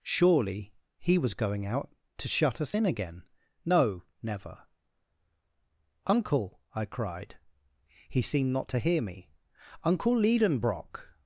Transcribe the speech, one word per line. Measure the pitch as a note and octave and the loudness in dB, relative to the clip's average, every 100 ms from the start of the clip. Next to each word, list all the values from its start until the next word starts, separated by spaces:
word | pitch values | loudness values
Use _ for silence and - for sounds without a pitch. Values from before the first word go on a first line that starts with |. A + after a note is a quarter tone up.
Surely | - - F3+ E3 G2 F#2+ G2 _ _ _ | -2 4 6 6 2 -4 -10 _ _ _
he | - F3+ | 0 2
was | B2+ | 2
going | - G#2+ G2+ | 0 -2 -2
out, | G2+ B2 - _ _ - | -2 -4 -6 _ _ -8
to | - | -4
shut | - D3 - | 0 0 0
us | D3 | -2
in | G#3+ | 0
again! | G#3+ A2 F2 E2+ - _ _ _ | 0 -2 -6 -10 -18 _ _ _
no, | E3 F3 B2 F2+ _ _ | 0 2 2 -2 _ _
never! | A2+ G2+ F2+ F2 - _ _ _ _ _ _ _ _ _ _ _ _ _ - | -8 -8 -10 -18 -20 _ _ _ _ _ _ _ _ _ _ _ _ _ 0
"Uncle!" | A#3 A3 C#3 G2 - _ | 0 2 -2 -2 -12 _
I | A2 | -8
cried. | G#2+ - G2+ F2 - - - _ _ _ _ _ _ | -6 -6 -6 -8 -12 -18 -20 _ _ _ _ _ _
He | B2+ | -2
seemed | A#2 D3 C3 | 0 0 0
not | C3 - | -2 -2
to | B2+ | -2
hear | A2 E3+ | 0 -2
me. | G#2 F2+ - _ _ _ - - | -4 -8 -18 _ _ _ -20 -6
"Uncle | D#3+ F3+ A#3 | 0 2 2
Liedenbrock!" | A#3+ G#3+ A#3 G#3 C3 A2+ F2 - - - _ | 4 4 4 2 2 0 -2 -10 -18 -20 _